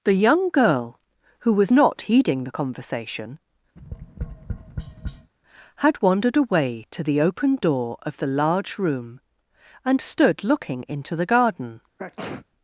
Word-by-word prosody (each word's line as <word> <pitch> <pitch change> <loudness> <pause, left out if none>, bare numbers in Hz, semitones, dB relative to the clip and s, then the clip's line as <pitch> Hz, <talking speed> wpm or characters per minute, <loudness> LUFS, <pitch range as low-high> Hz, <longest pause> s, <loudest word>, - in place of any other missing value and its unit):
The 200 - +3
young 240 - +4
girl, 145 - +1 0.4
who 235 - +1
was 205 +2 +3
not 285 +3 +5
heeding 220 - +2
the 130 - -10
conversation, 125 -2 -8 2.4
had 295 +1 +2
wandered 205 +8 +2
away 150 - 0
to 165 - -5
the 150 -1 0
open 270 - +1
door 130 - -2
of 150 - -8
the 155 - -5
large 155 +10 -1
room 130 -9 -4 0.6
and 265 +1 +2
stood 270 -8 +1
looking 155 - -2
into 150 +3 -7
the 175 +2 -2
garden. 210 - +1
170 Hz, 125 wpm, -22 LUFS, -, 2.4 s, not